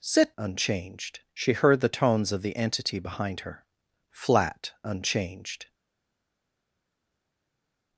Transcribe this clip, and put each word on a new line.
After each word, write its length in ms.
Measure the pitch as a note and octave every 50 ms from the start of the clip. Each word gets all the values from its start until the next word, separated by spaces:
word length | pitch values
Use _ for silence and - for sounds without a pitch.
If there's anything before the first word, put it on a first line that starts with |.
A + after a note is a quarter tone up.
"Sit 320 | - - - D#4+ D#4 - _
unchanged!" 840 | - G#2+ G2+ F#2 F#2+ - - G#2+ F2+ F2+ F#2 F#2+ - - - - - _ _ _
She 180 | - - -
heard 280 | A#2 - - C#3+ C#3 C3
the 60 | B2
tones 440 | A2+ - - C#3 B2 A2+ A2 G#2 F#2
of 100 | G2+ F#2+
the 140 | G2 G#2 -
entity 420 | - A2+ A2 - - - - -
behind 440 | F#2+ F2+ F#2 - - G#2 G2 F#2+ -
her, 220 | - F2+ E2 - _ _ _ _ _ _ _ _ _ _
flat, 640 | _ - - - B2 G#2+ F2+ D#2 - _ - - _ _ -
unchanged. 840 | G#2 G2+ F#2 F#2 - - A2 F#2+ F2 F#2+ G2 F#2 - - - - _ _ _ _ _ _ _ _ _ _ _ _ _ _ _ _ _ _ _ _ _ _ _ _ _ _ _ _ _ _ _ _ _ _ _ _ _ _ _ _ _ _ _ _ _ _